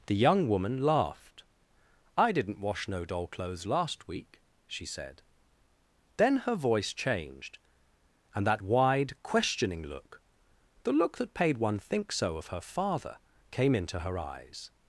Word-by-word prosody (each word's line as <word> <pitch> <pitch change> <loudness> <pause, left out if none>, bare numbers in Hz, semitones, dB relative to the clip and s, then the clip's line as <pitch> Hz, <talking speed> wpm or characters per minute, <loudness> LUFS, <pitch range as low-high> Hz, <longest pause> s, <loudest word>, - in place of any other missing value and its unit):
The 100 - +1
young 170 - +6
woman 105 +6 0
laughed. 150 +1 +1 0.7
"I - - +6
didn't 105 +2 -2
wash 100 +1 -3
no 90 -3 -5
doll 90 -1 -5
clothes 90 -1 -8
last - - -1
week," - - -12 0.2
she - - -8
said. - - -9 1.0
Then 250 +7 +6
her 245 -2 -1
voice 115 - +1
changed, 75 - -4 0.7
and 100 -1 -2
that 105 -1 +2
wide, 130 +5 +3
questioning 95 - +1
look, 75 -1 -13 0.6
the - - +1
look 170 +7 +3
that 245 -4 -5
paid 155 -7 +2
one 105 -2 0
think 105 +1 -3
so 80 - -1
of 80 - -10
her - - -8
father, - - -3 0.3
came 130 +1 +3
into 90 -2 -4
her 90 +2 -4
eyes. 85 - -10
105 Hz, 150 wpm, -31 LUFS, 90-140 Hz, 1.0 s, young